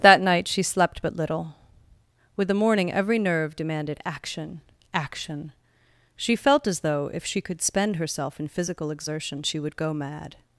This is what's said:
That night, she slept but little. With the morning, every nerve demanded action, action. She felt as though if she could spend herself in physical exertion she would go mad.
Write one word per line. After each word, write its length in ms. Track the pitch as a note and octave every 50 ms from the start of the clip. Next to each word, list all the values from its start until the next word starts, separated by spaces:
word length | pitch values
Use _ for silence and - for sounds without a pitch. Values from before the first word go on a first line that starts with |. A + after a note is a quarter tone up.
That 200 | - G3 G3 D#3+
night, 260 | F#3+ F#3+ F3+ E3+ -
she 160 | - - G3 F3+
slept 380 | - - F#3 F3 - - -
but 140 | - D#3+ -
little. 400 | E3+ D#3 - E3 E3 E3 D#3+ C#3+ _ - - - - - _ - _ _ _ _ _ _ _ _
With 120 | - G3
the 60 | F#3 G3
morning, 380 | G3+ G#3+ A3+ A3 G3+ F3+ F3
every 280 | - - F#3+ G#3 A#3 A3+
nerve 360 | G#3 F#3 E3+ D#3+ D#3 D#3 D#3+
demanded 440 | - D#3+ D#3+ D#3+ D3+ D3+ D3 D3 - -
action, 560 | F3+ D3+ - - - - E3+ D#3 D#3 F3+ D#3 _ _ _ _ _ _ -
action. 580 | F3 D3 - - - - - D3+ D3 D#3 D3+ - _ _ _ _ _ _ _ _ _ _ _ _
She 200 | - - - A#3
felt 320 | A3 - C#4+ C#4 D4 -
as 120 | G#3+ F3+ -
though 300 | - D#3 D3 C#3+ C#3+ - -
if 120 | - -
she 160 | - - G3
could 200 | - - F3+ D#3+
spend 360 | - - - G3 G3+ G#3+ G3+
herself 420 | D#3+ E3 D#3 - - C#3+ C3+ - -
in 80 | D3+
physical 440 | D3 - - F3 E3+ F3 - D#3+ D3+
exertion 520 | D3+ D3 - D#3 D3+ D#3 - - D3 C#3+ D3
she 160 | - - D#3
would 160 | D3 D3+ -
go 180 | - D#3+ D#3 D#3
mad. 440 | D3+ C#3+ C#3 D3+ D3+ D#3+ D#3 - - _ _ _